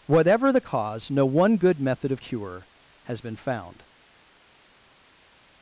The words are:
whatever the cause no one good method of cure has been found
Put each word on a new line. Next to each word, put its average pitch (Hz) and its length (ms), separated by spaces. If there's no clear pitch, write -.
whatever 185 440
the 254 100
cause 110 500
no 139 140
one 180 320
good 175 220
method 131 320
of 131 100
cure 92 500
has 117 180
been 110 160
found 95 480